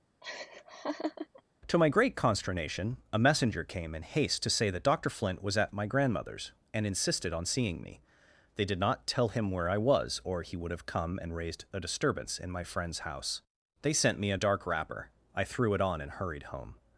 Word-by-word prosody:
To 175 - +4
my 160 -2 +7
great 250 - +5
consternation, 105 - 0
a 110 - +1
messenger 135 -3 +5
came 80 -3 -7
in 80 - -9
haste - - +1
to - - +1
say 110 -4 +5
that 90 -2 -5
Doctor - - +3
Flint 95 +2 -3
was 100 +1 -1
at 105 -1 +2
my 105 +1 -2
grandmother's, 135 -1 0 0.2
and 110 -1 0
insisted 100 - +1
on 85 +1 -4
seeing 105 -4 0
me. - - -15 0.5
They 105 - +1
did 100 -2 -1
not 100 +2 +1
tell 120 -4 +3
him 105 -2 -1
where 90 -2 -1
I 100 - +2
was, 130 +7 +3
or 90 -2 -3
he 90 - -9
would 85 0 -6
have 85 - -8
come 85 +3 -3
and 85 0 -7
raised 85 -1 -6
a - - -5
disturbance - - -1
in 85 +2 -9
my 90 -1 -5
friend's 85 -3 -4
house. - - -4 0.4
They 145 +2 +2
sent 135 -9 +5
me 100 -1 +1
a - - +1
dark 100 +1 +1
wrapper, - - -3 0.2
I - - +1
threw 110 -5 +1
it 95 - -1
on 90 -5 +1
and 70 +1 -9
hurried 80 -8 -6
home. - - -12
100 Hz, 200 wpm, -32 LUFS, 85-110 Hz, 0.5 s, my